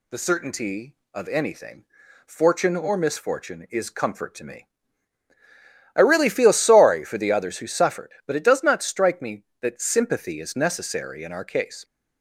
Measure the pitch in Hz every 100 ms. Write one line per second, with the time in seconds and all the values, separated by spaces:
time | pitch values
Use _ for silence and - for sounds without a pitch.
0 | _ 123 - 170 139 - 107 98 127 _
1 | _ - 82 139 127 - 57 60 _ _
2 | - - _ - 160 170 185 175 160 202
3 | 156 - - 80 - 85 - 113 104 -
4 | 123 - - - 71 65 _ _ _ _
5 | _ _ _ _ _ - - _ _ -
6 | 214 320 269 - 233 - - 220 135 85
7 | 76 110 104 104 92 - 113 - 165 -
8 | - - - 143 220 269 320 240 - -
9 | 190 180 120 104 _ _ 120 - - 233
10 | 240 - - 76 80 127 165 - - 85
11 | 65 69 82 87 95 135 - - - _
12 | _ _